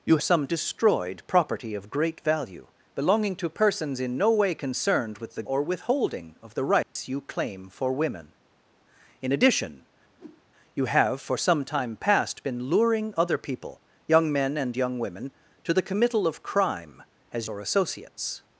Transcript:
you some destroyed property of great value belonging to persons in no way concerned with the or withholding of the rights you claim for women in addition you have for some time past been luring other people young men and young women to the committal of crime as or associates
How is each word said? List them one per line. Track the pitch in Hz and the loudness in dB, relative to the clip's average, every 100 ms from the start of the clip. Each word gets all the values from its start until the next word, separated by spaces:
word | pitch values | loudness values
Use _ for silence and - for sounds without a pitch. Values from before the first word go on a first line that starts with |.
you | - 156 | 4 2
some | - 170 139 | 4 2 2
destroyed | 165 - - 220 139 90 95 - | -2 -4 2 4 4 0 -6 2
property | 185 160 113 113 | 2 2 -4 -4
of | 104 107 | -6 -4
great | 139 165 160 | -2 -2 -2
value | 156 156 113 85 127 _ _ | -2 0 -2 -10 -18 _ _
belonging | - 151 220 214 185 | -2 2 2 0 -2
to | 170 | -6
persons | - 214 - 151 127 | 2 2 2 -4 -2
in | 127 127 | -2 2
no | 214 | 2
way | 220 196 | 4 2
concerned | 170 135 127 - 165 113 104 | 0 -4 -2 2 0 0 -8
with | 113 | -8
the | - 113 | -8 -2
or | 135 | -2
withholding | 147 180 - 285 190 107 82 - | 0 -4 0 0 0 -2 -10 -18
of | 110 - | -10 -4
the | |
rights | 139 185 120 - - | 2 2 0 -8 -6
you | 139 | -8
claim | - - 135 95 95 | -6 -4 -4 -6 -14
for | - 131 | -4 -2
women | 131 156 90 80 _ _ _ _ _ _ _ - _ | 0 -2 -4 -12 _ _ _ _ _ _ _ -20 _
in | 131 | 0
addition | 139 254 - 90 69 _ _ _ _ - - _ _ _ | 4 4 4 -4 -10 _ _ _ _ -20 -20 _ _ _
you | - 123 | -4 2
have | 143 113 135 | 4 4 0
for | - 127 | -4 0
some | - 160 | 2 2
time | 135 147 120 110 | 0 -2 -2 -2
past | 202 190 117 - | 2 2 2 -4
been | 135 123 127 | -6 -4 0
luring | 180 233 220 214 190 | 2 2 0 -2 0
other | 175 151 | 0 0
people | - 131 76 - _ _ - | -4 -8 -8 -14 _ _ 4
young | 160 160 | 4 4
men | 143 135 151 | 0 0 -2
and | 127 | -4
young | 120 127 127 | -2 -2 -2
women | 110 90 135 _ _ _ | -6 -6 -12 _ _ _
to | - | 0
the | 180 | 0
committal | 185 202 240 226 175 | 0 0 2 2 0
of | - | -2
crime | - 202 185 92 80 64 - _ _ | -2 0 2 -2 -10 -20 -20 _ _
as | 120 113 | -6 -6
or | 101 | -8
associates | 101 202 175 - 80 - - - _ | 0 0 0 -4 -14 -10 -10 -10 _